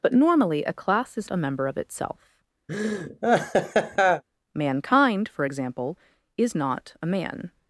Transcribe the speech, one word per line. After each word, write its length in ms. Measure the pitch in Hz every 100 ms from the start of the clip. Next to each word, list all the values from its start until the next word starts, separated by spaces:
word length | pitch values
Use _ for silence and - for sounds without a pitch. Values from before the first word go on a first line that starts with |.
But 120 | 233
normally 500 | 247 320 330 196 151
a 100 | -
class 440 | - - 208 262 -
is 120 | -
a 60 | 180
member 300 | 139 135 135
of 120 | 139
itself. 640 | - - - - _ _ _ _ - 196 214 202 151 - 233 220 - 190 - 214 - - 190 160 _ _ _
Mankind, 760 | 151 143 135 - 269 277 196 -
for 160 | -
example, 540 | 139 135 127 123 127 175 _ _ _ -
is 180 | 233
not 400 | 160 139 127 - _
a 60 | 165
man. 440 | 190 160 - 175 _